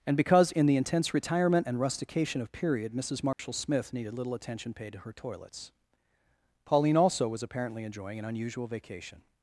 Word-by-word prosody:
And 145 0 +1
because, 180 +3 +7
in 155 -3 +3
the 140 -1 +6
intense 160 +4 0
retirement 170 +2 +2
and 125 0 -3
rustication 135 +2 -2
of 110 - -10
period, 125 - -2
Missus 130 +1 -4
Marshall 135 -2 -3
Smith 135 +1 -2
needed 115 -4 -7
little 125 0 -5
attention 115 -1 -8
paid 105 -1 -12
to 100 - -14
her 110 +3 -14
toilets, - - -12 0.9
Pauline 150 +2 +4
also 185 -3 +5
was 115 +1 -6
apparently 120 -2 -6
enjoying 105 0 -10
an 110 - -9
unusual 115 +2 -6
vacation. 115 -2 -11
125 Hz, 180 wpm, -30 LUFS, 115-150 Hz, 0.9 s, because